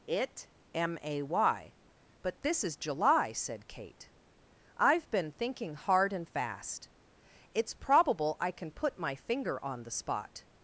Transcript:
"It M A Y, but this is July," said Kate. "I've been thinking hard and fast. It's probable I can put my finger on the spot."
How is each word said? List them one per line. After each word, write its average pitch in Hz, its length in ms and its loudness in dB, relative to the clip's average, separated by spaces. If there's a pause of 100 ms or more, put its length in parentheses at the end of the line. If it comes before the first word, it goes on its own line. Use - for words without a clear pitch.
"It 214 420 -4 (240)
M 170 300 -2
A 147 180 -4
Y, 139 540 0 (480)
but - 180 -4
this 330 220 0
is 165 120 -2
July," 160 580 2
said 110 340 -6
Kate. - 460 -14 (640)
"I've 294 360 4
been 165 200 0
thinking 233 440 -4
hard 190 360 4
and 170 160 -4
fast. - 640 -6 (640)
It's 226 220 -2
probable 233 680 4
I 180 100 0
can 160 220 -8
put - 260 -2
my 151 160 -2
finger 208 480 -2
on 123 220 -6
the 117 60 -10
spot." - 560 -6 (180)